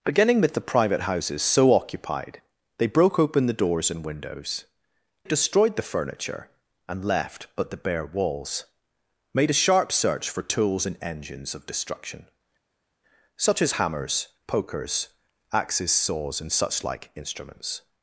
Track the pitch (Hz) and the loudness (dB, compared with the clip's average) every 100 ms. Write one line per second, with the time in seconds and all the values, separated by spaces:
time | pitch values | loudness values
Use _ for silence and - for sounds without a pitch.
0 | - 147 220 240 156 135 - 127 110 95 | 4 4 6 6 4 2 2 2 4 2
1 | 95 90 - 76 - - 131 107 - - | 0 -2 -2 -2 2 6 8 6 4 -10
2 | - 71 - - _ _ _ - 117 156 | -6 -6 -6 -16 _ _ _ -2 2 6
3 | 185 190 151 147 123 113 92 82 - 82 | 4 4 2 4 2 2 2 2 0 -2
4 | 78 76 71 69 - - - _ _ _ | -6 -8 -8 -10 -8 -10 -12 _ _ _
5 | _ _ - 151 - 196 220 - - 90 | _ _ -4 -2 2 4 4 0 -4 -4
6 | 69 - - - - _ _ _ - 92 | -4 -6 -8 -10 -12 _ _ _ -10 -6
7 | 98 90 69 - - - - 95 95 85 | 0 0 -2 -10 -12 -6 -4 -4 -4 -4
8 | 73 92 90 73 65 - - _ _ _ | -4 -2 -2 -4 -8 -10 -10 _ _ _
9 | _ _ _ 131 147 143 - 190 - - | _ _ _ 0 2 2 4 4 2 0
10 | 101 69 - - - - 107 95 98 82 | 0 0 -6 -8 -4 0 2 0 -4 -6
11 | 85 80 71 67 69 76 - - - - | -8 -10 -12 -12 -10 -12 -8 -8 -8 -10
12 | - - - _ _ _ _ _ _ _ | -10 -16 -18 _ _ _ _ _ _ _
13 | _ _ _ - - 202 156 - 87 76 | _ _ _ -2 0 2 0 2 -2 -2
14 | 71 - - _ - 117 95 78 62 - | -4 -4 -6 _ -4 -2 -2 -8 -4 -6
15 | - _ _ _ _ 110 - - 90 - | -6 _ _ _ _ -2 -2 -4 0 0
16 | - 80 73 - 80 - - - - 64 | 0 -2 -4 -6 -4 -2 -2 -2 -4 -6
17 | - - 73 - 69 - - - _ _ | -10 -12 -12 -12 -14 -12 -12 -12 _ _